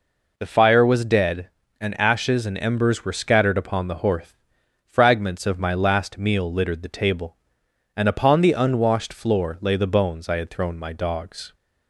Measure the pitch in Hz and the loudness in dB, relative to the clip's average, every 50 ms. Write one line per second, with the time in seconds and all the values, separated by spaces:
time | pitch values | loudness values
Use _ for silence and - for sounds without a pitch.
0 | _ _ _ _ _ _ _ _ 104 - - - 110 110 113 120 120 120 123 120 | _ _ _ _ _ _ _ _ -12 -2 2 4 6 6 8 6 6 6 4 2
1 | 117 110 113 104 92 85 87 90 90 _ _ _ _ _ _ _ 107 104 - - | 2 2 2 2 2 2 -2 -4 -10 _ _ _ _ _ _ _ -8 -8 -2 0
2 | 104 110 117 110 - - 127 123 113 107 95 92 - 113 120 113 117 117 113 - | 2 2 2 0 0 -2 -2 -2 -2 -4 -6 -4 -4 -4 0 2 2 0 0 0
3 | - 95 90 - - - 117 110 104 101 92 95 92 - 98 92 92 90 85 80 | -4 -8 -8 -8 0 2 2 4 4 2 0 -2 -4 -4 -6 -4 -4 -4 -6 -2
4 | - 104 90 82 - _ _ _ _ _ _ _ _ _ _ _ _ _ _ - | -2 -2 -2 -2 -6 _ _ _ _ _ _ _ _ _ _ _ _ _ _ 4
5 | 120 123 123 107 101 95 87 - - 104 92 90 95 90 90 90 95 98 98 101 | 6 6 4 2 0 -6 -6 -4 -4 -4 -4 -2 -2 -2 0 2 2 2 2 2
6 | 95 - - - 98 107 104 98 90 85 85 92 92 87 85 80 80 - - - | -2 -4 -10 -4 -2 -2 0 0 -2 -2 -2 -2 -2 -2 -4 -6 -8 -14 -8 -2
7 | 107 98 95 82 85 80 _ _ _ _ _ _ _ _ _ _ _ _ _ 107 | -2 -2 -2 -2 -6 -12 _ _ _ _ _ _ _ _ _ _ _ _ _ -2
8 | 104 104 98 - 135 135 147 165 180 180 - 113 127 131 131 117 113 113 113 110 | -2 -2 0 2 2 2 4 4 4 2 2 2 0 0 0 0 0 0 0 -2
9 | - - - - - 117 107 98 90 82 82 90 101 98 98 95 101 95 95 104 | -4 -12 -16 -8 -2 0 0 0 -2 -4 -8 -4 -2 -2 0 0 0 0 0 0
10 | 98 90 80 80 85 - 85 85 85 - - - 92 87 85 82 82 80 82 80 | 0 0 -4 -8 -8 -6 -6 -6 -6 -8 -6 -6 -6 -6 -6 -8 -10 -10 -8 -6
11 | 90 85 85 80 - - - - - - _ _ _ _ _ _ _ | -6 -6 -4 -6 -10 -12 -16 -18 -18 -18 _ _ _ _ _ _ _